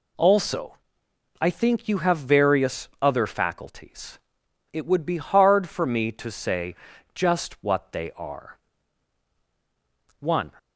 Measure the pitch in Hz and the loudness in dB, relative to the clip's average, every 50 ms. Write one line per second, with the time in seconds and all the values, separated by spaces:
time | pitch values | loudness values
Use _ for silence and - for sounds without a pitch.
0 | _ _ _ - 156 180 202 208 - - - - 78 - - _ _ _ _ _ | _ _ _ 2 4 4 4 4 2 -4 -6 -8 -8 -12 -18 _ _ _ _ _
1 | _ _ _ _ _ _ _ _ - 175 - - 233 240 240 220 - - 208 175 | _ _ _ _ _ _ _ _ -2 -2 0 0 0 0 0 0 -2 -4 -2 0
2 | 151 185 175 160 139 123 143 143 143 143 143 139 131 127 - - - - _ _ | 0 0 0 0 2 4 4 6 6 4 4 2 2 -2 -4 -8 -14 -16 _ _
3 | - 143 123 123 110 - - - 92 87 85 - - 67 - - - - _ - | 0 0 2 2 -2 -2 -2 -4 -4 -4 -4 -8 -16 -16 -16 -20 -20 -20 _ -18
4 | - - - _ _ _ _ _ _ _ _ _ _ _ - 160 131 156 185 175 | -18 -18 -18 _ _ _ _ _ _ _ _ _ _ _ -8 -8 -2 0 0 0
5 | 147 151 180 160 135 - - 196 190 196 202 202 185 160 - - 170 131 120 113 | 0 -4 -6 -6 -4 2 6 6 8 8 6 4 2 -4 -4 -4 -2 0 0 0
6 | 110 113 113 - - 120 - - - 110 92 90 87 90 90 - - - - - | -2 -2 -4 -8 -10 -10 -10 -6 -4 -2 -2 -2 -4 -8 -10 -14 -20 -20 -20 -20
7 | _ _ _ - 185 175 175 165 - - - _ - 107 95 92 _ _ - 85 | _ _ _ 0 0 0 0 0 -4 -12 -14 _ -2 -2 -2 -2 _ _ -8 -8
8 | 82 80 - - 85 73 71 69 - - - _ _ _ _ _ _ _ _ _ | -8 -8 -10 -10 -10 -10 -10 -12 -14 -20 -20 _ _ _ _ _ _ _ _ _
9 | _ _ _ _ _ _ _ _ _ _ _ _ _ _ _ _ _ _ _ _ | _ _ _ _ _ _ _ _ _ _ _ _ _ _ _ _ _ _ _ _
10 | _ _ _ _ 139 156 165 135 85 82 _ - _ _ _ | _ _ _ _ -4 -2 -2 -2 -2 -6 _ -20 _ _ _